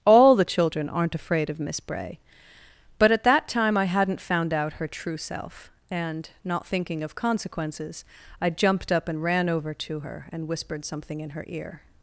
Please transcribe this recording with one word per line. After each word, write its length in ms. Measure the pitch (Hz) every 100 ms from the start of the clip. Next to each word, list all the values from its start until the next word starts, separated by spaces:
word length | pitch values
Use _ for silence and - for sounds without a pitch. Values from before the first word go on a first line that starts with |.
All 300 | - 226 262
the 100 | 240
children 440 | 175 - 165 156 147
aren't 260 | 165 170
afraid 340 | 160 - 165 151
of 100 | 151
Miss 200 | 156 -
Bray; 400 | - 151 92 - _ - - - - - - -
but 140 | 220
at 120 | 226
that 240 | 240 294 -
time 300 | 240 220 208
I 80 |
hadn't 360 | 196 190 190 180
found 320 | - 175 165
out 200 | 156 151
her 140 | - 156
true 300 | - - 160
self, 520 | - - - - - _ _
and, 400 | 175 170 160 - -
not 220 | 180 175
thinking 380 | - 185 175 160
of 120 | 156
consequences, 880 | - 233 226 175 - 156 - 156 160 - - - -
I 100 | 180
jumped 420 | 165 196 190 -
up 160 | 170 -
and 140 | 156
ran 280 | 170 180 175
over 240 | 165 151
to 280 | 151 - 156
her 280 | 143 117 139
and 160 | 165 156
whispered 380 | 160 - 151
something 360 | - 151 - 151
in 100 | 156
her 140 | 151 -
ear. 360 | 160 160 170 _ _